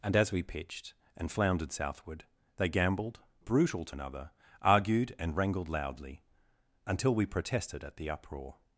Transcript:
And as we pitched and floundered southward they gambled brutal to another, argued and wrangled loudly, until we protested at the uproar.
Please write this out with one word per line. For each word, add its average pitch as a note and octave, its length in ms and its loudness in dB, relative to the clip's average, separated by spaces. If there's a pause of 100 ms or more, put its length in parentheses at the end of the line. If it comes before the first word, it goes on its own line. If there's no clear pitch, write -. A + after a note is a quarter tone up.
And G2+ 120 0
as G#2+ 160 6
we F2+ 120 0
pitched - 500 -10 (220)
and E2 160 -6
floundered F2+ 400 2
southward D#2 540 -8 (320)
they F#2 120 0
gambled F#2+ 520 0 (160)
brutal A#2 460 2
to - 120 -10
another, C#2 420 -10 (280)
argued G#2 580 4
and E2 180 -2
wrangled F#2+ 320 0
loudly, C#2 540 -6 (640)
until G#2+ 280 2
we G#2+ 120 4
protested E2+ 580 -4
at C#2 120 -12
the D#2 140 -6
uproar. C#2 460 -8 (220)